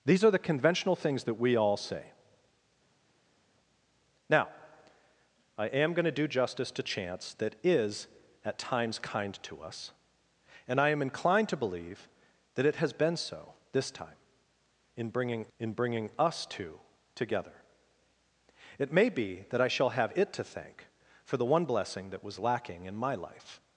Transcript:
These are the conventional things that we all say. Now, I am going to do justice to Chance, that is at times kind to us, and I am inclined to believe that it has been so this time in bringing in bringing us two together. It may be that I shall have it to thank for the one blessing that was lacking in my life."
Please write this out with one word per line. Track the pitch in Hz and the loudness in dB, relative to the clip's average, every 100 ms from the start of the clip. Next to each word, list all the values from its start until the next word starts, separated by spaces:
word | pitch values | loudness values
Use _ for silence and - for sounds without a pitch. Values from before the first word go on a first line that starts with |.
These | 135 190 | 6 6
are | 220 | 6
the | 190 | 4
conventional | - 147 147 180 196 | 2 4 4 4 0
things | 170 156 131 | 0 0 0
that | - | -2
we | 110 123 | 0 4
all | 117 104 101 | 4 4 2
say. | - 80 - - _ _ _ _ _ _ _ _ _ _ _ _ _ _ _ _ _ _ _ _ _ | -4 -8 -10 -20 _ _ _ _ _ _ _ _ _ _ _ _ _ _ _ _ _ _ _ _ _
Now, | 156 - - - - - _ _ _ _ _ _ - | 4 4 -8 -20 -20 -20 _ _ _ _ _ _ -4
I | 107 | -2
am | 135 156 | 0 0
going | 175 165 | 2 0
to | |
do | 143 151 | 0 0
justice | 127 123 - 123 | 2 0 0 -6
to | - | -6
Chance, | - - 90 92 - - | -6 -6 -6 -8 -10 -4
that | 110 - | -4 0
is | 175 160 107 107 - - _ _ 107 | 2 2 2 -4 -12 -20 _ _ -8
at | - | -8
times | - 123 113 107 | -4 -2 -2 -4
kind | - 110 101 95 | -6 -4 -4 -8
to | - 73 | -14 -14
us, | 78 - - _ _ _ _ _ _ - - | -14 -14 -16 _ _ _ _ _ _ -20 -2
and | 127 | 2
I | 147 | 2
am | 151 | 2
inclined | 135 - 170 202 220 | -2 0 2 2 2
to | 160 | -2
believe | 113 90 85 98 - _ _ _ _ | -2 -4 -10 -14 -18 _ _ _ _
that | - 143 | 0 2
it | - | 2
has | 160 | -2
been | - 156 170 | 2 0 0
so | - 78 - - _ | -6 -10 -16 -20 _
this | 135 127 | -2 -2
time | - 80 - _ _ _ _ _ _ _ - | -10 -14 -16 _ _ _ _ _ _ _ -8
in | 117 | -4
bringing | 123 123 117 107 _ | -2 -2 -2 -6 _
in | 113 | -6
bringing | 107 120 117 107 - | -2 0 0 -4 0
us | 165 - | 0 0
two | - - 87 76 _ _ _ | -10 -8 -10 -12 _ _ _
together. | - 110 104 80 - _ _ _ _ _ _ _ _ _ _ - - | -8 -2 -2 -4 -18 _ _ _ _ _ _ _ _ _ _ -20 -6
It | 139 | 2
may | 160 240 | 4 4
be | 156 101 90 101 | 2 -4 -6 -4
that | 120 | 0
I | 123 | 2
shall | - 127 | 2 2
have | 120 110 - | 2 0 2
it | 196 | 0
to | - | -2
thank | 104 - 76 - - _ _ - | -8 -10 -14 -20 -20 _ _ -20
for | - 131 | -6 -2
the | |
one | 120 160 | 2 2
blessing | 156 113 92 98 95 | 4 0 0 -8 -10
that | 95 | -12
was | 104 95 | -12 -2
lacking | 113 120 - 87 | 0 0 -4 -12
in | 92 | -10
my | 104 131 | -4 -4
life." | 113 80 - - - _ | -4 -8 -16 -20 -20 _